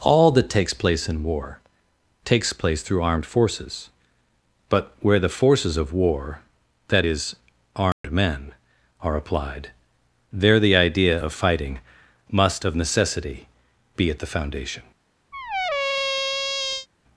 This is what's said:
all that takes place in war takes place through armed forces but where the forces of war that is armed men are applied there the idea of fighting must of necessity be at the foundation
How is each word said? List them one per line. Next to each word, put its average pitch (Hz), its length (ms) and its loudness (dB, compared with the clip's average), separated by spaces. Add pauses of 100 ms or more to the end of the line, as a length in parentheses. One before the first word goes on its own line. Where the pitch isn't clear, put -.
all 156 300 6
that 127 180 2
takes 95 240 0
place 85 340 0
in 80 140 -4
war 73 400 -6 (640)
takes - 280 2
place 80 280 -2
through 92 220 -2
armed 82 220 0
forces - 680 -2 (760)
but - 320 0
where 101 200 4
the 90 100 0
forces 127 480 2
of 76 160 -4
war 78 480 -2 (460)
that 95 180 2
is 80 320 -4 (400)
armed 90 380 -2
men 76 400 -2 (500)
are 78 140 -2
applied 71 540 -6 (600)
there 107 300 6
the 98 160 6
idea 87 440 2
of 78 140 -6
fighting 76 460 -2 (500)
must 95 360 0
of 87 100 -2
necessity 82 720 -2 (480)
be 87 160 0
at 76 80 -8
the - 80 -10
foundation 73 580 -8 (2250)